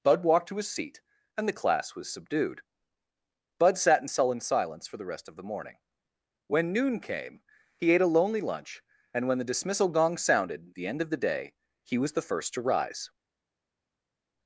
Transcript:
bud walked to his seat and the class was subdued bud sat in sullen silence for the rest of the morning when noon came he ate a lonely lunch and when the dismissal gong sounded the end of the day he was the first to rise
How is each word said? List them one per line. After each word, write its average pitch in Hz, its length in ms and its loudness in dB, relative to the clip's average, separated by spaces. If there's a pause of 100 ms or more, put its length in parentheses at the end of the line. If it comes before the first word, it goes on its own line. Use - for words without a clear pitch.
bud 151 200 4
walked 170 260 4
to 196 80 -6
his 208 120 -6
seat - 320 -10 (360)
and 214 100 -2
the 202 60 -2
class - 420 0
was 85 140 -10
subdued 92 520 -4 (960)
bud 180 180 6
sat 160 240 4
in 139 80 -10
sullen 127 320 0
silence 92 480 -2
for 107 100 -12
the 101 80 -10
rest 82 220 -8
of 80 80 -18
the 92 80 -14
morning 87 340 -10 (720)
when 170 240 2
noon 240 280 0
came 71 420 -8 (380)
he 165 120 4
ate 175 100 6
a 185 40 4
lonely 185 360 2
lunch 82 400 -8 (320)
and 123 140 -2
when 127 100 0
the 123 60 -4
dismissal 180 440 0
gong 165 300 2
sounded 90 560 0
the 90 140 -6
end 143 140 -4
of 160 80 -4
the 151 80 -2
day 76 360 -2 (300)
he 123 140 -2
was 139 140 0
the 160 100 -2
first - 320 -6
to 123 80 -4
rise 87 480 -2 (1400)